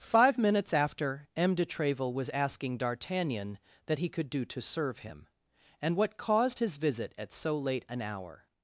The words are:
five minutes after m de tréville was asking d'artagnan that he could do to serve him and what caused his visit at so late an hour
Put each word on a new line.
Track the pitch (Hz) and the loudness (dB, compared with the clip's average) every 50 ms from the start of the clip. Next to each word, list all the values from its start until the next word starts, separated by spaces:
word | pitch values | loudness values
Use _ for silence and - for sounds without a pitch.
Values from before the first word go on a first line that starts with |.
five | - - - 226 247 269 262 | -4 4 6 8 8 8 6
minutes | 247 220 208 208 202 202 - - | 4 4 4 4 2 2 2 2
after | 147 147 147 - - 151 135 135 143 147 _ _ | 2 2 0 0 -2 -2 -2 -2 -4 -10 _ _
m | 160 175 185 185 | 0 2 2 4
de | 165 175 | 2 0
tréville | 175 - - 156 143 139 127 135 127 | -2 0 0 0 0 2 0 -2 -2
was | 123 135 127 123 | -2 -2 -4 -2
asking | 123 139 143 139 - - - 127 127 | 0 0 -2 -2 -2 -4 -4 -4 -2
d'artagnan | 110 127 120 120 120 - - 185 185 175 151 120 104 101 101 101 - _ _ - _ _ | 0 -2 -2 -2 -4 -6 -4 -2 -2 0 0 -2 -2 -4 -6 -8 -10 _ _ -20 _ _
that | - 156 143 | -4 -2 0
he | 165 165 | 0 -2
could | - 170 156 123 | -2 -4 -4 -2
do | - 139 120 | -2 -4 -4
to | - - 135 | -2 -6 -6
serve | 123 - - 165 151 135 117 - | -6 -4 -4 -2 -2 -2 -4 -6
him | - 107 78 73 73 _ _ _ _ _ _ _ _ - _ _ | -12 -12 -12 -14 -18 _ _ _ _ _ _ _ _ -20 _ _
and | - 160 170 | -2 0 2
what | 180 214 208 - | 2 2 0 -2
caused | - - - 214 220 240 262 - | -8 0 2 4 4 4 2 0
his | - 233 208 147 | 0 -2 -2 -2
visit | 143 156 151 123 113 107 - - | 0 0 0 0 0 -6 -6 -6
at | - 110 - | -10 -10 -10
so | - - - 160 151 | -10 -6 -4 -2 -2
late | 151 135 135 131 123 - | -2 -2 -2 -2 -2 -4
an | - 123 123 | -6 -6 -6
hour | 110 107 104 98 92 85 76 - _ _ _ _ | -4 -4 -6 -6 -8 -12 -14 -18 _ _ _ _